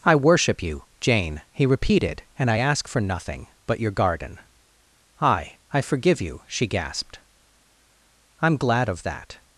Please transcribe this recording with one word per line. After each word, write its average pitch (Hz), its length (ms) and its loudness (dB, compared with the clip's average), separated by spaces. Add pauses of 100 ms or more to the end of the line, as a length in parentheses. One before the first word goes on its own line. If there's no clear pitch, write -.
"I 170 120 6
worship 143 480 4
you, 76 220 -6 (140)
Jane," 85 420 0 (100)
he 143 140 0
repeated, 127 580 2 (160)
"and 131 100 2
I 110 80 2
ask 135 320 -2
for 131 140 -2
nothing 95 460 -6 (200)
but 113 140 -2
your 110 100 0
garden." 95 480 -2 (840)
"I 107 360 0 (160)
I 143 80 0
forgive 147 400 0
you," 78 260 -8
she - 200 -2
gasped. - 520 -6 (1200)
"I'm 160 160 2
glad 120 320 2
of 92 140 -6
that. - 360 -10 (180)